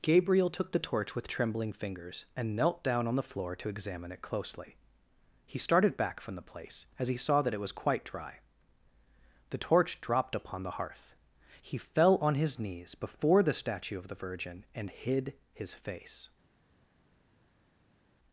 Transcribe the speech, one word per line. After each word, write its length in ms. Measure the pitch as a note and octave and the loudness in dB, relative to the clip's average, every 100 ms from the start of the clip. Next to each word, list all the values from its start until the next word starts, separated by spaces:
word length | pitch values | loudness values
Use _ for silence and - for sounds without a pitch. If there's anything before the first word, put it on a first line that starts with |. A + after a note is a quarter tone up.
Gabriel 460 | - E3+ F3 F#3+ F3+ | 6 6 6 4 4
took 220 | - F#3 | 0 0
the 80 | F3 | 0
torch 340 | - A2+ G#2 | 0 -2 0
with 140 | B2 - | -4 -6
trembling 460 | - A#2 A2 A2 | -2 0 0 -4
fingers 520 | G2+ G2+ F2+ F2 - - | -4 -6 -6 -10 -12 -10
and 200 | - A2+ | -4 -2
knelt 280 | G#2+ D3+ - | 2 0 0
down 240 | C3+ A#2+ A#2 | 0 0 2
on 80 | |
the 80 | B2+ | 0
floor 320 | - - F2+ | -2 -6 -4
to 140 | F2+ G#2+ | -4 -6
examine 420 | G2+ G2 F2 F2 | -4 -6 -6 -8
it 120 | F#2 | -10
closely. 520 | - G#2+ - - - - _ _ _ _ _ _ | -4 -4 -4 -10 -14 -18 _ _ _ _ _ _
He 140 | _ B2+ | _ -6
started 380 | - E3+ F#3+ - | 4 6 4 2
back 220 | G2+ - | -4 -4
from 160 | - | -10
the 60 | F#2 | -10
place, 460 | - E2+ E2 - - - | -10 -14 -10 -10 -10 -4
as 100 | B2+ | -2
he 100 | B2 | 0
saw 240 | - D3 | 4 4
that 100 | C3+ | 4
it 60 | G#2 | 0
was 120 | G2+ | -4
quite 320 | - - C3 | -2 0 0
dry 340 | - F2 C#2+ - _ _ _ _ _ _ _ _ - _ _ | -4 -10 -10 -14 _ _ _ _ _ _ _ _ -20 _ _
the 60 | - | -8
torch 440 | - E3+ - - | 4 4 4 -4
dropped 360 | - B2 - G#2+ | 0 0 0 -6
upon 260 | - F#2 | -6 -6
the 160 | F#2 - | -6 -4
hearth 380 | F2+ - - - _ _ - - | -6 -8 -20 -20 _ _ -20 -20
he 160 | - B2+ | -10 -10
fell 420 | - - F3 F#3+ | -2 4 6 6
on 140 | D3+ | 4
his 240 | C#3+ D#3 A#2+ | 2 0 -2
knees 380 | G#2+ F2 F2 - | -6 -6 -6 -6
before 480 | G#2+ - D3+ F#3+ | -6 0 6 6
the 80 | E3 | 6
statue 440 | - - G2 - G2 | 0 -2 -4 -6 -8
of 120 | G2 | -8
the 60 | F#2+ | -8
Virgin 480 | F#2 F#2 F2+ F2 - | -8 -6 -8 -10 -12
and 160 | - G2+ | -8 -8
hid 440 | - A#2 C3+ C3 - _ | -6 -2 -2 -2 -12 _
his 200 | - G2+ | -8 -8
face. 580 | - - F2+ - - - _ _ _ _ _ _ _ _ _ _ _ _ _ _ _ _ _ _ _ _ | -6 -8 -10 -10 -12 -14 _ _ _ _ _ _ _ _ _ _ _ _ _ _ _ _ _ _ _ _